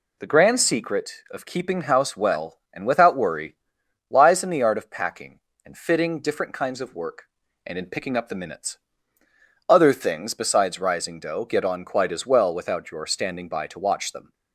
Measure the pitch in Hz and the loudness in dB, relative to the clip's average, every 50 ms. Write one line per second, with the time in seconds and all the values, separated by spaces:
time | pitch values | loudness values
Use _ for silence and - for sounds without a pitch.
0 | _ _ _ _ - - - 151 180 220 247 247 - - 156 117 - - 101 98 | _ _ _ _ -6 2 6 6 6 6 4 2 0 0 0 -2 -2 -2 -4 -4
1 | - - - - _ _ - 95 - - - 175 180 180 185 185 139 139 139 131 | -4 -6 -18 -18 _ _ -16 -16 -14 -8 -8 -6 -4 -4 -6 -6 -2 2 2 2
2 | 143 - - 98 104 98 85 78 80 82 _ _ _ _ _ 87 95 117 151 - | 2 0 -4 0 0 0 0 0 -4 -8 _ _ _ _ _ -6 -2 0 4 6
3 | 175 175 127 135 113 90 82 76 78 78 _ _ _ _ _ _ _ _ _ _ | 6 6 6 4 0 0 -2 -4 -8 -10 _ _ _ _ _ _ _ _ _ _
4 | _ _ 120 127 143 165 185 180 - 185 175 143 120 110 107 107 - _ - - | _ _ 6 6 8 8 6 4 -2 -4 -2 0 0 0 0 -2 -6 _ -8 -6
5 | 95 85 - - 69 67 67 _ _ _ _ _ _ - 139 - - - 170 156 | -6 -6 -6 -10 -20 -20 _ _ _ _ _ _ _ -20 -20 -12 -2 -2 0 0
6 | 170 165 165 151 127 151 147 - - - - - 143 131 131 123 131 - - 85 | 0 -2 -4 -4 -6 -6 -6 -6 -10 -10 -6 -6 -6 -6 -6 -8 -12 -12 -8 -10
7 | 82 80 - - - _ _ _ _ _ _ _ _ - 87 90 90 - - - | -10 -10 -10 -12 -20 _ _ _ _ _ _ _ _ -10 -10 -10 -10 -8 -10 -10
8 | - 139 127 117 117 _ 110 95 90 80 69 - - - - _ _ _ _ _ | -8 -4 -6 -6 -6 _ -10 -10 -10 -12 -14 -12 -12 -14 -14 _ _ _ _ _
9 | _ _ _ _ _ _ _ _ _ _ _ _ _ - 170 185 170 143 127 - | _ _ _ _ _ _ _ _ _ _ _ _ _ 4 6 8 8 6 4 2
10 | - 101 82 76 95 113 - - 113 - - 107 98 92 87 87 92 92 87 87 | -2 -4 -4 -4 -8 -10 -8 -6 -4 2 2 2 2 2 -2 -4 -2 -2 -2 -2
11 | - 90 85 82 80 78 78 95 117 _ - 101 95 95 90 90 90 - - 107 | -6 -8 -12 -12 -10 -8 -6 -8 -6 _ -2 0 0 0 -4 -4 -10 -4 -2 0
12 | 92 87 85 80 - 120 131 123 101 90 82 87 - - 92 85 78 - - 78 | 0 0 -2 -8 0 4 4 4 4 4 0 -4 -4 -4 -6 -6 -6 -10 -12 -12
13 | 78 - - - 107 95 87 87 90 82 80 78 76 76 - 87 92 98 90 - | -6 -6 -6 -4 -4 -6 -6 -8 -10 -8 -8 -8 -8 -8 -10 -4 -2 -2 -2 -2
14 | - - - 57 - _ _ _ _ _ | -4 -10 -10 -12 -20 _ _ _ _ _